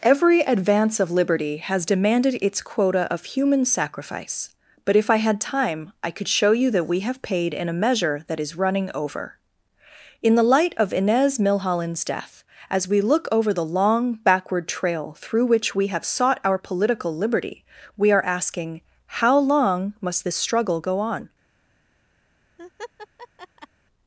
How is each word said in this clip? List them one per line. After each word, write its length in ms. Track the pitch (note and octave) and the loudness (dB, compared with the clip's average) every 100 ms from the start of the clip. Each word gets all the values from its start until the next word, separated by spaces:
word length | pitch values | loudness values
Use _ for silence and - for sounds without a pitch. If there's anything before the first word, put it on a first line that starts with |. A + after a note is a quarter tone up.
Every 380 | A#3 C#4 E4+ E4+ | 4 4 6 4
advance 580 | - A3 F#3 G#3 A3 A3 | 2 2 2 2 2 0
of 120 | F3 | 0
liberty 460 | F3+ F3 E3 D3+ D3+ | 0 2 0 -2 -6
has 280 | - F#3+ | -4 -4
demanded 500 | E3+ F3+ G3+ A#3+ C4 B3+ | 0 2 4 2 2 0
its 220 | G3+ - | -2 -4
quota 380 | - - F#3+ F#3 F3 | -6 0 2 2 -2
of 240 | E3+ - C4 | -6 -4 -2
human 280 | C#4 C#4 | 2 2
sacrifice, 840 | B3 - D3+ - - - - - - _ _ _ | 0 -2 -4 -6 -10 -12 -10 -10 -12 _ _ _
but 120 | - | 2
if 160 | G3+ G#3+ | 2 4
I 60 | A3 | 2
had 220 | A3 G#3 | 2 -2
time 540 | - C4+ A3 D#3 D#3+ _ | -4 -2 -2 -4 -10 _
I 60 | E3+ | -10
could 180 | - - | -6 -4
show 260 | - G#3 | 2 4
you 180 | A#3 C4 | 4 2
that 160 | G#3+ E3 | 0 0
we 140 | F3 | -2
have 200 | G#3 C4 | -2 -8
paid 320 | - F#3 E3+ | -4 -2 -2
in 160 | D#3 E3+ | -4 -4
a 100 | E3+ | -2
measure 460 | A3 B3 E3 D3 | 0 2 0 -2
that 140 | - D#3 | -6 -6
is 180 | D3+ E3 | -6 -2
running 320 | F#3+ F#3+ F#3+ | 0 0 -4
over. 400 | - D3 - - - _ _ _ _ _ - - _ | -6 -6 -8 -12 -16 _ _ _ _ _ -20 -20 _
In 100 | A3+ | 2
the 160 | A3+ A#3 | 4 6
light 240 | C4+ E4+ | 4 2
of 160 | - F#3+ | 0 -2
Inez 460 | - G3 A#3+ C#4 C4 | 0 2 2 2 2
Milholland's 680 | G3 G3+ F#3 F3 E3+ E3 | 0 2 0 -4 -4 -6
death, 400 | - B2 - - _ - - | -6 -6 -10 -20 _ -20 -4
as 200 | G3 F#3 | -4 0
we 120 | G3+ | 0
look 280 | G3+ D#4+ - | 2 0 2
over 220 | A3 A3 | 0 2
the 120 | F3+ | 0
long 480 | D#3+ F3+ G3+ A3+ B3 | -2 0 2 2 -2
backward 540 | A3 G3 F#3 - F3+ E3 | 0 2 2 0 -4 -4
trail 480 | - F3+ E3 D3+ D#3+ | -4 -2 -4 -8 -14
through 260 | - A3+ | -2 0
which 300 | B3 A3+ - | 2 2 2
we 120 | G3 G3 | 0 0
have 180 | F3+ | -2
sought 340 | - - B3+ C4+ | -6 0 0 0
our 140 | G3 F#3+ | 0 -2
political 580 | - F3+ A3 A3+ E3+ | -2 -2 0 0 -4
liberty, 480 | D#3 A3 A#3 - - _ - - | -2 -2 -2 -4 -12 _ -20 -20
we 160 | - G#3 | 0 4
are 140 | G3+ | 4
asking 560 | - F3+ - - E3 E3 _ _ | 2 -4 -4 -6 -8 -10 _ _
how 320 | _ - A#3 C#4 | _ 0 4 4
long 560 | C4+ D4 A3+ F3+ G3 - | 4 2 2 0 -4 -4
must 220 | F3+ E3+ | -6 -4
this 120 | E3+ | -6
struggle 460 | - - A#3 A3 E3 | -6 -2 0 0 -2
go 180 | F#3 F#3 | -2 -2
on. 300 | A3 E3+ D#3+ _ _ _ _ _ _ _ _ _ _ _ _ _ F4 _ A#4 _ G#4+ _ A#4+ _ F4+ _ - _ _ _ | -2 -6 -10 _ _ _ _ _ _ _ _ _ _ _ _ _ -20 _ -16 _ -20 _ -20 _ -20 _ -20 _ _ _